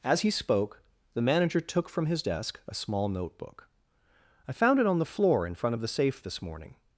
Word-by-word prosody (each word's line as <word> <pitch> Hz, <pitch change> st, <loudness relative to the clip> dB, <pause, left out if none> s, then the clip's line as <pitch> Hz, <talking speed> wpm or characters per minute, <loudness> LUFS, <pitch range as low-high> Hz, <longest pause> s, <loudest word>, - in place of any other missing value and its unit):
As -, -, +3 dB
he 215 Hz, -, +3 dB
spoke 105 Hz, -, 0 dB, 0.3 s
the 115 Hz, -, -2 dB
manager 165 Hz, +7 st, +3 dB
took 170 Hz, +1 st, -2 dB
from 170 Hz, -3 st, -2 dB
his 160 Hz, 0 st, 0 dB
desk -, -, -4 dB
a -, -, -12 dB
small 105 Hz, -1 st, -2 dB
notebook. 90 Hz, -4 st, -8 dB, 0.8 s
"I 130 Hz, -, -6 dB
found 255 Hz, -, +5 dB
it 240 Hz, -, +4 dB
on 185 Hz, -3 st, +3 dB
the 160 Hz, -, -1 dB
floor 180 Hz, -, +3 dB
in 85 Hz, -, -7 dB
front 120 Hz, +7 st, -1 dB
of 115 Hz, -, -3 dB
the 115 Hz, -, -3 dB
safe 135 Hz, 0 st, 0 dB
this 95 Hz, -, -7 dB
morning." 80 Hz, -1 st, -12 dB
135 Hz, 215 wpm, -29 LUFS, -, 0.8 s, found